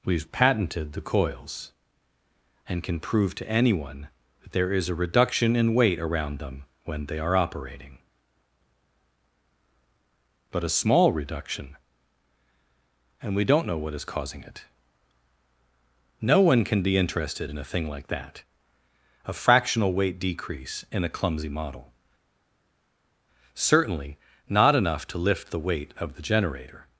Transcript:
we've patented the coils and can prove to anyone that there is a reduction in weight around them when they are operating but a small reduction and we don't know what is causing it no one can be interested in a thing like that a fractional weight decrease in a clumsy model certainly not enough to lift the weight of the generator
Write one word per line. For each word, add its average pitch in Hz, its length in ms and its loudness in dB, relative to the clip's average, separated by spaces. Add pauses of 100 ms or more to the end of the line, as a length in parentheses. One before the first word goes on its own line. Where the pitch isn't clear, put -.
we've 87 280 -2
patented 92 640 2
the 78 80 -8
coils 73 720 -2 (920)
and 87 140 -2
can 82 180 -2
prove 98 360 0
to - 120 -10
anyone 80 600 0 (340)
that - 100 -18
there 92 220 0
is 90 160 0
a 90 60 -2
reduction 117 600 2
in 117 200 2
weight 110 240 4
around 78 400 -4
them 69 240 -10 (220)
when 76 200 -6
they 78 140 -6
are 85 160 0
operating 67 640 -4 (2500)
but 87 140 -4
a 82 60 -2
small 135 420 4
reduction 71 680 -8 (1400)
and 104 140 -2
we 104 100 2
don't 143 220 4
know 90 100 -2
what 78 160 -4
is 73 200 -10
causing 71 280 -6
it - 240 -18 (1500)
no 139 220 6
one 135 220 6
can 101 180 2
be 95 160 2
interested 82 540 -2
in 76 80 -8
a 71 140 -10
thing 80 180 -2
like 71 180 -10
that - 360 -8 (840)
a - 80 -6
fractional 120 600 4
weight 92 240 0
decrease 85 760 -6
in 95 100 0
a 85 60 -2
clumsy 78 400 -2
model 71 440 -10 (1600)
certainly 87 640 0 (320)
not 117 280 6
enough 82 320 0
to 87 100 -6
lift 92 320 0
the 80 140 -4
weight 80 320 -4
of 80 180 -6
the 80 80 -14
generator 80 640 -2 (120)